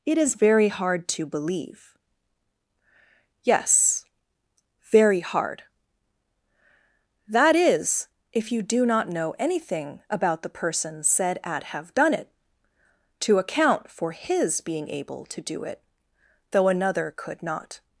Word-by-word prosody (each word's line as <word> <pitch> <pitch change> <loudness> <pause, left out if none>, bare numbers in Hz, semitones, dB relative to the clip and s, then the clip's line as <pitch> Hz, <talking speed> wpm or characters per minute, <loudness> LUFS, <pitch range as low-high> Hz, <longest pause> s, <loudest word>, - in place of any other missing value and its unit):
"It 310 +1 +1
is 300 -6 +3
very 215 0 +5
hard 180 -3 -3
to 160 - -2
believe." 155 +4 -8 1.5
"Yes, - - +5 0.8
very 215 -4 +5
hard - - -4 1.7
that 300 +8 +6
is, 420 +9 +3 0.3
if 225 -1 -3
you 235 -2 -1
do 235 +5 +1
not 225 -2 +1
know 165 -2 -5
anything 295 - -4
about 170 -6 -1
the - - -9
person 160 -2 -4
said 180 +3 +3
at 170 - -6
have 155 +4 -11
done 300 +3 +4
it, - - -5 0.9
to 210 -4 +4
account 300 +11 +1
for 165 -1 -6
his 330 - -1
being 155 -3 -8
able 140 -1 -10
to - - -10
do - - -8
it - - -10 0.7
though 190 -1 +3
another 190 0 0
could - - -11
not. - - -8
190 Hz, 125 wpm, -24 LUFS, 165-240 Hz, 1.7 s, that